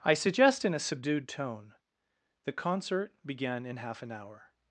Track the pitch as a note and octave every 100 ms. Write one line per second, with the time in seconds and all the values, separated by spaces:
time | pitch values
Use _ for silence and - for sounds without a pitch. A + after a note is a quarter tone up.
0 | - D#3 G3 F3+ C4+ C4 G3+ D3+ - C#3
1 | C#3 D3+ B2+ - C3+ G#2+ G#2 - _ _
2 | _ _ _ _ - - F3 F#3+ - F#3
3 | G#3 _ C#3 C3 C3 B2 B2 A#2+ A#2 A2
4 | A#2+ A2 G2+ G#2+ - _ _